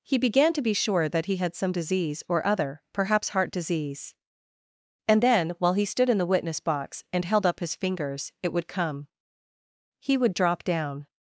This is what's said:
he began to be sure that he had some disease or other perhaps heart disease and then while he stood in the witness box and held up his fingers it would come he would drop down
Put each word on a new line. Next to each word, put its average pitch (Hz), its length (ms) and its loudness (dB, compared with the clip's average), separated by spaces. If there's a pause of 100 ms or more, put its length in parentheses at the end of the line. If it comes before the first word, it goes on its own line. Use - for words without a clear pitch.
he - 140 0
began 262 360 4
to 311 80 -2
be 233 120 2
sure 185 340 0
that 165 180 -2
he 190 120 -2
had 175 180 -2
some 185 160 -2
disease 170 560 -2
or 170 180 0
other 156 360 -2 (120)
perhaps 208 360 0
heart 190 220 0
disease 156 640 -6 (920)
and 214 140 4
then 202 380 4
while 180 140 2
he 208 120 2
stood 247 240 2
in 220 80 4
the 185 80 2
witness 170 340 0
box - 520 -4
and 175 140 -2
held 196 200 0
up 175 140 0
his 170 160 -6
fingers 151 560 -4 (100)
it 175 120 -4
would 170 140 -2
come 147 400 -4 (920)
he 269 180 0
would 240 160 2
drop 180 300 0
down 147 440 -2 (240)